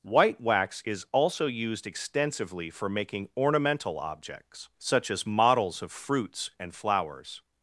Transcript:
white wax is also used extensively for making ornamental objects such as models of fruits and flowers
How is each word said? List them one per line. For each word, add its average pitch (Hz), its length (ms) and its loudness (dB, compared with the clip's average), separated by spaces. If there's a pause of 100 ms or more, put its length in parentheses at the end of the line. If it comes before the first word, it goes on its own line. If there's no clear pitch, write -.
white 143 380 4
wax 104 440 2
is 101 260 -6
also 151 360 2
used 113 380 -4
extensively 92 840 -4
for 101 180 -4
making 101 480 -4
ornamental 143 600 2
objects - 680 -10 (100)
such - 320 0
as - 160 -2
models 107 560 4
of 90 80 -10
fruits - 680 -4
and 87 160 -10
flowers 85 680 -4 (220)